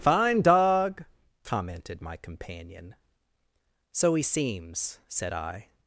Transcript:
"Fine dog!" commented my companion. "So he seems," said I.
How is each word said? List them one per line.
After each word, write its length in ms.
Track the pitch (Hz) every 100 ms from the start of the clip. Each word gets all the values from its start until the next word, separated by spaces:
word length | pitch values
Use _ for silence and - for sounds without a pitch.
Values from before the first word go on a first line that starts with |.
"Fine 400 | 147 180 233 233
dog!" 640 | 175 180 190 190 196 190 - _ _ _
commented 580 | - 110 90 82 - 76
my 160 | 80 82
companion. 800 | - 80 - 85 82 87 87 - _ _ _ _ _ _ _ _ _
"So 240 | - 175
he 80 | 160
seems," 720 | - 156 135 95 82 85 - - _
said 240 | - 90
I. 360 | 82 80 92 - _